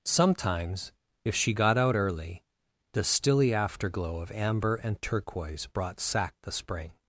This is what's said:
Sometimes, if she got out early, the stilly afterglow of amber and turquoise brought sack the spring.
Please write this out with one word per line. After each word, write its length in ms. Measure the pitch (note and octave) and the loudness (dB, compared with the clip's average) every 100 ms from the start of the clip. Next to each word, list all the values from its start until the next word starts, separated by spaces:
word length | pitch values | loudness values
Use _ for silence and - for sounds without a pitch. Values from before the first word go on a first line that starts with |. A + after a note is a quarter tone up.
Sometimes, 880 | - - F3+ F3+ F#2+ E2+ E2+ F#2 - _ _ _ | 2 4 4 4 0 0 -2 -6 -8 _ _ _
if 120 | A2 | -2
she 180 | - - | 0 0
got 240 | G#2+ G#2+ A#2 | 4 4 6
out 180 | B2+ | 4
early, 500 | A2 G2 E2+ E2 F2+ _ _ _ _ _ | 2 0 -2 -8 -12 _ _ _ _ _
the 100 | A2 | -4
stilly 500 | G#2+ - C#3+ C#3 C3 | 0 2 2 4 4
afterglow 680 | A2 G#2 - G2 F#2+ E2 E2 | 2 -2 -2 -4 -2 -4 -6
of 120 | F#2 | -8
amber 440 | G#2+ G#2+ A2 A2 A2+ | -4 0 0 0 0
and 240 | A2+ G2+ | -2 -4
turquoise 640 | - A2 - F2+ D#2 D#2 - | -2 -4 -4 -8 -6 -8 -6
brought 340 | - F2+ F2+ | -4 -6 -4
sack 340 | - A2 F2+ _ | -2 0 -2 _
the 100 | - | -10
spring. 400 | - - F#2+ E2 - | -10 -6 -8 -8 -16